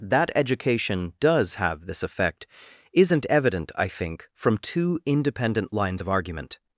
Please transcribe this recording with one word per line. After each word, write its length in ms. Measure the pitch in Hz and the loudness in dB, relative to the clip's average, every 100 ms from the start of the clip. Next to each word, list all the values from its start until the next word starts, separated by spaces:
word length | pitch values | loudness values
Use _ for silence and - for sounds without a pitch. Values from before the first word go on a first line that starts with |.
That 280 | 101 127 165 | 2 0 2
education 760 | 135 123 131 135 117 - 95 87 - | 0 0 0 0 0 0 -2 -4 0
does 360 | 147 160 95 | 2 2 0
have 300 | - 90 78 | 0 -2 -2
this 160 | 90 - | -8 -6
effect 460 | - - 87 - - - - - _ | -6 -2 -2 -2 -20 -20 -20 -20 _
isn't 360 | - 185 160 - | 4 4 4 4
evident, 420 | 147 131 92 78 | 2 4 0 -4
I 120 | - 95 | -4 -4
think, 420 | - 85 82 - | -2 -6 -6 -16
from 240 | - 127 110 | -2 0 0
two 420 | - 170 175 175 | -2 -2 0 0
independent 680 | - 143 139 - 117 107 95 | 0 0 0 -2 -2 -2 -2
lines 300 | 104 98 92 | -2 -2 -2
of 80 | 90 | -2
argument. 520 | 95 85 80 67 - _ | -2 -2 -10 -12 -18 _